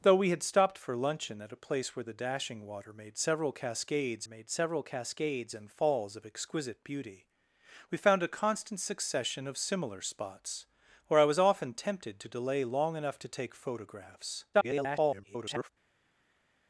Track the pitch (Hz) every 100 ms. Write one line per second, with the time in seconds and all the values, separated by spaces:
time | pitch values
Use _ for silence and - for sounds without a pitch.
0 | 196 190 196 165 - 202 190 - - 120
1 | 135 156 - 107 104 - - 143 123 -
2 | 113 104 123 135 - 113 104 101 107 107
3 | 107 - - 160 151 - 127 113 - 147
4 | 131 113 113 113 110 - 165 160 131 131
5 | 117 - 156 131 113 110 104 - 156 135
6 | 104 107 107 - - 165 131 104 - 143
7 | 120 95 _ _ _ _ - - - 175
8 | 202 190 170 - 214 214 - 202 - 196
9 | - 139 117 - 135 127 - 190 135 95
10 | - - 101 95 - - - _ _ -
11 | _ 151 147 151 190 190 139 117 202 196
12 | 113 98 117 123 127 139 123 131 160 160
13 | 147 - 135 - 120 - - 117 104 104
14 | 92 101 - - - 208 - 143 139 143
15 | 151 101 98 120 107 120 - _ _ _
16 | _ _ _ _ _ _